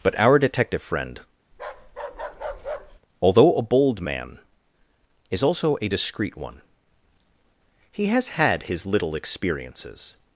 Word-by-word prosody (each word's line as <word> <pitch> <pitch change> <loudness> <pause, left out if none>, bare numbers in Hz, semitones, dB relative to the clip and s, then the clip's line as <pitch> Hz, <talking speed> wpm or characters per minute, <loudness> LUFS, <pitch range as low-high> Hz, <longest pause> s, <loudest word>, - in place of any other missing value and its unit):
But - - +1
our 125 +7 +7
detective 135 -3 0
friend, 60 -2 -6 2.0
although - - +7
a - - 0
bold 125 -1 +2
man, 65 -7 -7 0.9
is 95 - -2
also 155 0 +2
a 105 - -2
discreet 100 -2 -2
one. - - -13 1.3
He 205 - -3
has 245 +4 +1
had 155 -3 +1
his 90 +1 -5
little 95 -5 -1
experiences. 65 -4 -5
105 Hz, 110 wpm, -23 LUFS, -, 2.0 s, our